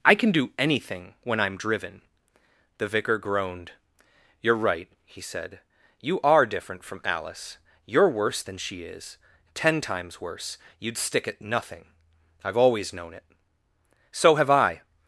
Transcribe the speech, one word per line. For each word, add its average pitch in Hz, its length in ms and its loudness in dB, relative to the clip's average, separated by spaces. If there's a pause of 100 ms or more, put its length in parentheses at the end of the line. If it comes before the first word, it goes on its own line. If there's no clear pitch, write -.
"I 185 120 8
can 220 160 2
do 151 260 0
anything 107 640 -2
when 113 180 -2
I'm 98 200 -2
driven." 98 420 -6 (800)
The 110 80 -2
Vicar 110 320 0
groaned. 95 540 -4 (680)
"You're 113 220 2
right," 90 260 0 (160)
he - 160 -20
said. 87 380 -12 (400)
"You 156 220 -4
are 147 260 6
different 95 360 -8
from - 200 -14
Alice. 85 560 -6 (260)
You're 165 240 4
worse 110 320 -2
than 95 180 -10
she 90 260 -10
is - 340 -16 (380)
ten 160 260 2
times 90 400 -8
worse. - 360 -10 (220)
You'd 113 180 -6
stick - 300 -2
at - 140 -10
nothing. 107 460 -6 (580)
I've 98 100 -4
always 117 380 4
known 85 200 -12
it." - 120 -20 (880)
"So 160 220 6
have 143 140 2
I" 120 340 4 (240)